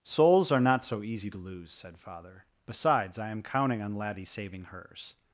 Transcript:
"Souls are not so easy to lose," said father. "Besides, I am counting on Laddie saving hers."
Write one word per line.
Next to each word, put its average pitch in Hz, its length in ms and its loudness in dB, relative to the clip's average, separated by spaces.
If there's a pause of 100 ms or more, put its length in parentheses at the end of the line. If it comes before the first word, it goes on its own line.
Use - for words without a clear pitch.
"Souls 175 480 6
are 135 80 4
not 127 240 4
so 107 200 -6
easy 104 260 -6
to 101 80 -10
lose," 90 340 -12
said 85 280 -16
father. 90 480 -18 (180)
"Besides, 113 540 0
I 107 100 -6
am 107 140 -8
counting 127 400 0
on 104 100 -6
Laddie 104 320 -6
saving 92 480 -10
hers." - 440 -18 (180)